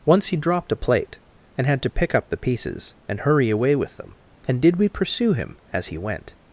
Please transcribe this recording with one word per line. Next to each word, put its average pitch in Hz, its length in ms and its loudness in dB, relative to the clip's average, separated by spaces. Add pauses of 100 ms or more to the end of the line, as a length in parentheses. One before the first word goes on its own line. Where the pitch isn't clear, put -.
Once 185 220 6
he 180 100 -2
dropped 170 340 -2
a 110 40 0
plate, - 440 -2 (380)
and 127 100 0
had 139 160 0
to - 60 -2
pick - 260 0
up 113 140 0
the - 80 -4
pieces, - 580 -6 (120)
and 101 120 -4
hurry 139 300 2
away 120 260 2
with 120 220 -4
them; - 180 -18 (320)
and 127 140 0
did 170 160 6
we 202 120 4
pursue 220 440 0
him 107 260 -4 (140)
as 92 140 -2
he 80 100 -10
went! 92 380 -8 (180)